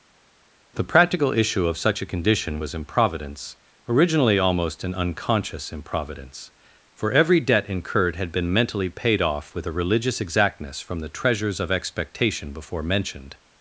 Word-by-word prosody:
The - - -4
practical 175 -4 +5
issue 110 -6 +1
of 80 - -2
such 105 +4 0
a 95 - -5
condition 90 -4 0
was 75 -2 -6
improvidence, 75 - -2 0.3
originally 135 - +4
almost 90 -4 0
an 90 0 -4
unconscious 90 -3 -2
improvidence, 65 -1 -8 0.4
for 110 - -3
every 165 +4 +6
debt 105 -7 +3
incurred 90 -2 -1
had 90 -3 -5
been 90 0 -1
mentally 105 -4 +1
paid 105 +3 0
off 75 0 -2
with - - -7
a 85 - -4
religious 110 +8 0
exactness 75 -6 0
from 85 -2 -7
the 80 - -8
treasures 105 -6 -1
of - - -2
expectation 70 - -2
before 80 +2 -8
mentioned. 85 -6 -3
95 Hz, 150 wpm, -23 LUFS, 80-110 Hz, 0.4 s, every